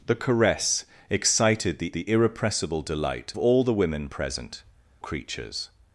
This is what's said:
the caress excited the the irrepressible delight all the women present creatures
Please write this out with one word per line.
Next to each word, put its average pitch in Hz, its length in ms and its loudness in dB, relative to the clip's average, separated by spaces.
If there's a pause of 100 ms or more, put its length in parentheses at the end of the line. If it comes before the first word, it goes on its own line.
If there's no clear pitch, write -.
the 117 80 2
caress - 680 2 (240)
excited 107 680 2
the 85 160 -4
the 85 160 -4
irrepressible 107 760 0
delight 71 540 -4
all 123 280 4
the 120 100 2
women 78 340 0
present 69 540 -8 (360)
creatures - 720 -10 (260)